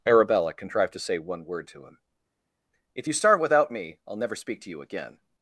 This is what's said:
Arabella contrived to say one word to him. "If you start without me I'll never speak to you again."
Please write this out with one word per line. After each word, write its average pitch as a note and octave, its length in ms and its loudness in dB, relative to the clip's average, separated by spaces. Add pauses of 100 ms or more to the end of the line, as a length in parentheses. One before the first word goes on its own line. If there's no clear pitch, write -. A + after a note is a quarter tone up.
Arabella G#2+ 480 4
contrived G2 400 -2
to F#2 60 -12
say F2 200 -4
one E2 260 -10
word E2+ 240 -8
to C#2 180 -20
him. - 140 -20 (960)
"If C3+ 120 -8
you D3+ 80 -2
start G#3 260 4
without D3+ 340 4
me E2+ 340 -10
I'll G#2 100 -10
never A2 200 -4
speak - 260 -10
to - 80 -16
you D2+ 120 -12
again." C#2 380 -12 (220)